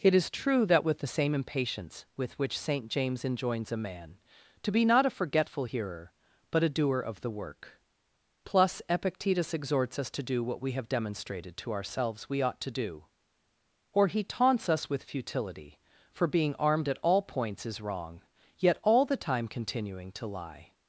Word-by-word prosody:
It 195 -2 +7
is 185 -3 +4
true 265 -4 +3
that 170 -6 +6
with 155 -1 +1
the 140 - -5
same 150 -1 +2
impatience 125 - -3
with 130 0 -5
which 135 -1 0
Saint 140 -6 -2
James 130 0 -1
enjoins 120 -3 -2
a 115 - -1
man 90 -5 -8 0.5
to 210 - 0
be 225 +3 +5
not 235 +4 +7
a 270 - +3
forgetful 155 - 0
hearer, 95 -9 -6 0.4
but 165 0 +3
a 165 - +4
doer 140 -3 +2
of 115 -5 -6
the 120 - -4
work, 105 -2 -11 0.6
plus 185 -1 +4
Epictetus 180 -1 0
exhorts 145 -4 0
us 135 -4 -2
to 140 - -4
do 125 -2 -1
what 125 +1 -4
we 135 0 -2
have 125 -3 -5
demonstrated 100 -7 -4
to 115 - -5
ourselves 105 +4 -4
we 140 0 0
ought 125 - -1
to 135 - -4
do; 85 -12 -5 0.8
or 200 0 +6
he 210 +3 -1
taunts 250 -2 +3
us 160 -2 +2
with 140 -2 -3
futility, 100 - -6 0.3
for 175 - +1
being 155 -3 +2
armed 150 0 +2
at 135 - 0
all 185 +4 +5
points 120 - -5
is 110 -2 -6
wrong, 85 -5 -7 0.4
yet 180 -2 +5
all 230 +5 +7
the 280 -1 0
time 120 -6 -2
continuing 100 -5 -6
to 110 +2 -7
lie. 85 -7 -10
130 Hz, 185 wpm, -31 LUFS, 110-165 Hz, 0.8 s, It